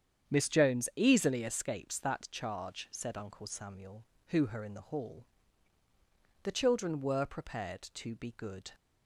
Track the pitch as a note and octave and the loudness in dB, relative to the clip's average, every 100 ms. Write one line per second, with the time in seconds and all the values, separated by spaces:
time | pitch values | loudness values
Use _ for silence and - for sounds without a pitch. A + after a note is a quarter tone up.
0 | _ _ _ C#3+ - D#3+ C#3 B2 - - | _ _ _ 0 4 6 6 6 -2 2
1 | A#3 B3 C#3+ B2+ A2+ - - A2 - - | 6 8 6 2 -2 -4 -4 -6 -6 -4
2 | C#3 B2+ - - A#2+ G2 F#2 - - - | -2 -2 -6 -8 -6 -4 -6 -10 -12 -8
3 | B2 G#2 G2+ - G#2 - G2+ F#2+ F#2+ G#2 | -6 -6 -10 -12 -12 -10 -10 -10 -12 -14
4 | - _ _ E3+ C3 A2+ G#2 G2 - D3+ | -18 _ _ 2 2 -2 -8 -10 -6 -6
5 | A2+ D#3 - _ _ _ _ _ _ _ | -6 -12 -20 _ _ _ _ _ _ _
6 | _ _ _ _ G3 - B3+ A#3+ F3+ D#3 | _ _ _ _ -6 2 4 4 0 -2
7 | C3+ C3+ C#3 - - A#2 F#2 F#2 - - | 0 0 0 -6 -8 -6 -6 -8 -12 -10
8 | A#2 A2+ A#2+ - G#2+ F#2+ - - _ _ | -8 -8 -10 -8 -10 -10 -14 -20 _ _